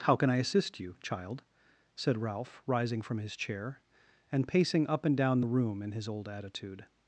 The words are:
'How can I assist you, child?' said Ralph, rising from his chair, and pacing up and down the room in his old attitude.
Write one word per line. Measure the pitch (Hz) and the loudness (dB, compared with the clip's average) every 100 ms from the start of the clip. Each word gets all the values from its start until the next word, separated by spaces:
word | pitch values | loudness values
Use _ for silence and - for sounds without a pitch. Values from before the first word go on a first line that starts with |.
'How | - | 4
can | 127 135 | 4 4
I | 127 | 2
assist | 127 196 - - | 4 2 0 -8
you, | 90 90 | -12 -10
child?' | - 98 90 135 _ _ _ _ _ | -6 -6 -6 -10 _ _ _ _ _
said | - - 113 | -2 0 0
Ralph, | 113 101 127 - | -2 -4 -8 -10
rising | - 120 120 117 | 0 0 2 -2
from | - 113 | -4 -4
his | 107 | -4
chair, | - - 101 117 139 _ _ _ _ _ | -8 -6 -6 -8 -12 _ _ _ _ _
and | 139 127 | 0 2
pacing | 185 175 165 147 | 2 4 2 2
up | 151 | 0
and | 165 | 2
down | 143 131 127 | 4 4 4
the | 117 | 2
room | 127 117 101 | 2 0 -2
in | 104 | -6
his | 107 107 | -6 -6
old | 107 101 | -6 -8
attitude. | 101 101 - 101 95 98 _ | -10 -10 -10 -12 -12 -16 _